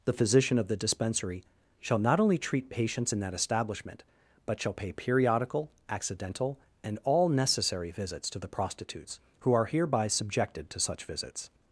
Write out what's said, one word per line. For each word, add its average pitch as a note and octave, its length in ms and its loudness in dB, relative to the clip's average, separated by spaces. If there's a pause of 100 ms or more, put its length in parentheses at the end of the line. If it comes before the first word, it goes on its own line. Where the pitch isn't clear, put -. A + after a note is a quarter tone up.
"The B2 80 2
physician B2 440 4
of G#2+ 100 0
the G#2 100 -2
Dispensary G#2+ 640 -2 (360)
shall A2+ 200 2
not B2 200 4
only G#3 180 4
treat - 320 -2
patients A#2 440 -2
in G#2+ 80 -2
that F#2+ 140 -4
establishment, G#2+ 680 -2 (420)
but A2 140 -2
shall G#2 120 -2
pay F#2+ 200 -8
periodical, B2+ 800 2 (180)
accidental, G#2 720 -4 (240)
and G#2+ 220 -6
all E3+ 240 4
necessary A#2 640 0
visits F2+ 400 -6
to - 80 -10
the F#2 100 -8
prostitutes, - 720 -6 (200)
who B2+ 120 2
are A2+ 140 4
hereby C3 420 0
subjected G#2 600 -2
to - 100 -10
such - 240 -4
visits. - 460 -10 (220)